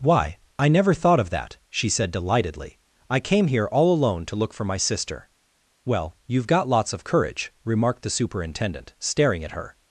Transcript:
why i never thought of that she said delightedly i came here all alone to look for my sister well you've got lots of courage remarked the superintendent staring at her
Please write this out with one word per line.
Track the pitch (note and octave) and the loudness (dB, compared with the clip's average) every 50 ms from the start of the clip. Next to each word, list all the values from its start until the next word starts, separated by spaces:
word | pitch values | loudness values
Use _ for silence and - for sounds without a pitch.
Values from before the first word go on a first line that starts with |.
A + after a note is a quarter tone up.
| B2+ | 6
why | D3 E3+ C3 D2+ D2+ F2 _ _ _ _ | 4 4 4 2 -2 -6 _ _ _ _
i | - C#3 | 2 4
never | D3 D3+ F3+ G3 G3 E3 | 4 6 6 6 4 2
thought | - - F3 F3 C#3+ | 4 4 4 4 4
of | G#2 E2+ | 2 0
that | F2+ D2+ A1+ - - _ _ _ | -4 -6 -6 -8 -16 _ _ _
she | - - - | -6 -2 -2
said | G#2 - - F#2+ F2+ | 0 0 0 -2 -2
delightedly | E2+ G2 F2 F2+ A2 B2 A2 E2 D#2 - - - _ _ _ _ _ _ _ | -2 -4 -2 0 2 2 0 -2 -6 -10 -14 -14 _ _ _ _ _ _ _
i | _ B2 C3+ | _ -4 -4
came | - - F#3+ G#3 G3+ | 0 2 2 2 2
here | D3 C3 A#2 G#2 | 2 2 0 0
all | - - C3+ D#3+ F3+ F3+ | 0 2 2 4 4 4
alone | D#3 C#3 A#2 F#2+ E2+ E2+ | 4 2 0 0 -2 -6
to | - - | -6 -2
look | G#2 A2 G#2+ | -2 -2 -4
for | - - A2 | -4 -6 -4
my | G2 F#2+ | -4 -2
sister | F#2+ - - A2 - - - - - - _ _ _ _ _ _ _ _ _ _ _ _ | -2 -2 -2 -2 -4 -4 -8 -10 -12 -14 _ _ _ _ _ _ _ _ _ _ _ _
well | B2+ A#2 F#2 D#2+ D#2+ - _ _ | -2 -2 -2 -2 -6 -12 _ _
you've | - A#2+ C3 A#2+ | -2 -2 -2 0
got | A2 D#3+ F#3 D#3 | 2 0 0 2
lots | C3 B2 A2+ G#2+ - | 2 2 2 2 0
of | - - - | -6 -10 -4
courage | - - D#3+ F#2 C2 - - - - _ _ _ | 0 0 0 0 0 -4 -8 -10 -10 _ _ _
remarked | A2+ A2+ G#2+ A2+ A#2+ B2 _ | -2 0 2 2 0 -2 _
the | - G#2+ | -6 -6
superintendent | - - B2 G2 - F#2+ E2+ E2 D2+ - A2+ G2+ D#2 C2+ - - _ | -2 -2 -2 -2 -2 -6 -8 -8 -6 -6 -4 -4 -6 -8 -12 -18 _
staring | _ - - - - D3 C3+ F#2+ E2 D#2 | _ -8 -4 0 2 2 2 2 -2 -6
at | D2 | -8
her | - F2 E2 - - _ _ _ | -10 -10 -12 -12 -18 _ _ _